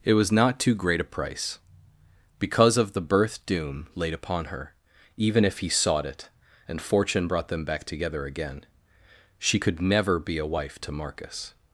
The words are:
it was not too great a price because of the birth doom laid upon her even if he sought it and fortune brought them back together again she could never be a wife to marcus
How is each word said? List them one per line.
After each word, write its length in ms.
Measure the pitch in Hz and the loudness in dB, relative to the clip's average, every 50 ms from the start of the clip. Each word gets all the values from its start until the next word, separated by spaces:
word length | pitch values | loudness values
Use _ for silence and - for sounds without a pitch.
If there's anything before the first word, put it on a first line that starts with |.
| _ | _
it 100 | - 110 | 4 4
was 180 | 107 104 92 | 4 4 4
not 280 | 107 110 117 127 123 - | 4 4 4 4 2 2
too 160 | - 127 120 | 2 0 2
great 240 | 98 92 90 85 82 | 2 2 0 0 0
a 40 | 82 | -2
price 560 | - - - 69 67 67 - - - - - _ - - - - - _ _ _ _ _ _ _ _ _ _ | -4 -6 -8 -8 -6 -8 -8 -10 -10 -10 -12 _ -20 -20 -20 -20 -20 _ _ _ _ _ _ _ _ _ _
because 360 | 101 101 - - 117 117 113 | -4 -2 4 6 6 6 6
of 180 | 123 113 101 - | 2 0 0 -2
the 80 | 98 | -6
birth 440 | 85 73 98 98 107 113 - - _ | 0 4 4 4 4 2 -2 -12 _
doom 420 | - 98 85 78 71 69 67 - - _ | -4 -2 -2 -2 -4 -8 -10 -12 -12 _
laid 180 | 92 85 82 80 | -6 -4 -4 -4
upon 320 | - - - 90 85 80 | -8 -6 -4 -4 -4 -4
her 280 | - - - - - _ _ _ _ _ _ _ _ _ | -6 -8 -10 -12 -14 _ _ _ _ _ _ _ _ _
even 300 | - 110 110 107 117 107 | 0 0 4 4 4 4
if 140 | 98 - - | 4 2 -2
he 100 | 95 82 | -4 -2
sought 360 | - - - 101 78 76 71 | 0 0 2 2 2 0 -2
it 240 | 69 - - - - _ _ _ _ _ _ _ - | -4 -10 -12 -20 -20 _ _ _ _ _ _ _ -8
and 120 | 82 85 | -8 -8
fortune 460 | - - 107 101 98 - - 101 90 | -2 2 2 2 2 2 0 -2 0
brought 240 | 85 90 85 82 - | 0 -2 -2 -2 -4
them 160 | 87 82 78 | -6 -6 -4
back 180 | 76 78 73 - | -4 -6 -6 -6
together 420 | - - 76 85 82 78 76 69 | -10 -8 -6 -6 -6 -4 -6 -8
again 400 | 71 69 82 78 71 69 71 - _ _ _ _ _ _ _ _ _ - - _ _ _ _ | -8 -8 -8 -8 -8 -8 -12 -16 _ _ _ _ _ _ _ _ _ -20 -20 _ _ _ _
she 200 | - - - | -2 0 0
could 240 | 101 - 104 87 80 | 2 2 0 0 2
never 380 | 90 92 101 107 98 98 90 82 | 2 2 2 2 4 2 0 0
be 200 | 78 - 85 78 | 0 -4 -4 -4
a 80 | 76 | -2
wife 340 | 78 80 78 73 71 - - | -2 -2 -4 -4 -6 -10 -12
to 120 | - - | -12 -8
marcus 640 | 73 73 76 71 - - - - - - - - _ _ _ _ | -8 -8 -8 -8 -10 -12 -16 -14 -12 -14 -14 -14 _ _ _ _